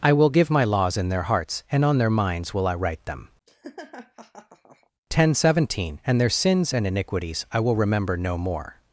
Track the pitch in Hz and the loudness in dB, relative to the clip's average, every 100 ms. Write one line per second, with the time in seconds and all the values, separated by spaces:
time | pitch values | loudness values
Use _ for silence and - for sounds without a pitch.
0 | 147 147 151 156 156 151 113 104 92 101 | 4 4 4 4 2 2 2 2 0 0
1 | 92 92 85 104 80 - _ 143 147 139 | -2 -2 0 -2 -2 -12 _ 0 2 2
2 | 113 110 98 87 87 101 92 87 90 80 | 2 2 0 -4 -4 -2 -2 -2 -4 -6
3 | - 67 - _ _ _ 302 - 302 247 | -10 -12 -16 _ _ _ -18 -18 -18 -18
4 | 226 - 226 208 _ - _ - _ _ | -20 -20 -20 -20 _ -20 _ -20 _ _
5 | _ - 160 147 160 160 147 - 85 73 | _ 2 2 4 2 2 0 -4 -6 -6
6 | - 123 120 - 185 185 175 123 98 98 | 0 2 2 2 2 2 0 -2 0 -2
7 | 90 95 85 80 - 117 117 110 104 104 | -2 -4 -4 -8 -4 -2 0 2 2 0
8 | 95 87 90 87 92 82 - - _ | 0 -2 -2 -2 -4 -4 -8 -18 _